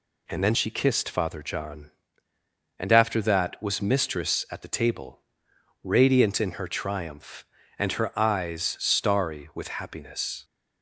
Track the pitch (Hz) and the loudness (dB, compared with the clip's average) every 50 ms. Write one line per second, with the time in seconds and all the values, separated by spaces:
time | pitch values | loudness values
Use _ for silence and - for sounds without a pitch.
0 | _ _ _ _ _ - 98 95 95 104 113 - - 113 - - - 139 117 - | _ _ _ _ _ -6 -2 0 2 2 2 2 -2 -4 -4 0 0 2 2 2
1 | - - - - 85 80 - 78 76 - - 80 78 78 76 76 73 73 _ _ | -4 -2 0 0 0 0 -2 -6 -8 -6 -6 -6 -6 -6 -10 -12 -14 -16 _ _
2 | _ _ _ _ _ _ _ _ _ _ _ _ _ _ _ _ - 98 113 113 | _ _ _ _ _ _ _ _ _ _ _ _ _ _ _ _ 2 6 6 6
3 | 113 - - 117 101 110 101 95 90 90 - - 104 101 - - 104 101 123 139 | 6 4 0 0 2 2 2 2 2 -2 -4 -6 -4 -4 -2 -2 2 2 2 2
4 | - - - 92 82 - - - - _ - - - 90 - - 113 120 107 - | 0 -2 -4 -4 -2 -2 -2 -4 -4 _ -10 -12 -6 -6 -2 0 0 0 0 -2
5 | 67 64 - _ _ _ _ _ _ _ _ _ _ _ _ _ - 92 95 117 | -10 -12 -14 _ _ _ _ _ _ _ _ _ _ _ _ _ -4 2 6 6
6 | 131 131 131 127 117 101 98 - 110 95 90 - 95 90 - - - 98 101 95 | 6 8 8 6 6 4 4 0 -2 -2 -2 -6 -6 -6 -6 -6 -4 -4 -4 -4
7 | 87 80 73 73 - - - - - _ _ _ _ _ _ - 101 98 - - | -4 -6 -8 -12 -16 -16 -18 -18 -18 _ _ _ _ _ _ -4 -2 -2 0 -2
8 | 113 - - - 110 110 104 95 87 85 82 82 - - - - - - - - | -2 -2 0 2 2 2 2 0 -2 -4 -4 -4 -6 -6 -6 -4 -2 -2 -2 0
9 | - 110 101 101 92 82 78 76 73 76 _ 82 82 - - - 92 - - 80 | 2 2 2 2 2 0 -4 -8 -12 -10 _ -8 -8 -6 -6 -8 -8 -8 -10 -12
10 | 73 - - - - - - - - _ _ _ _ _ _ _ | -12 -10 -8 -8 -8 -8 -8 -10 -14 _ _ _ _ _ _ _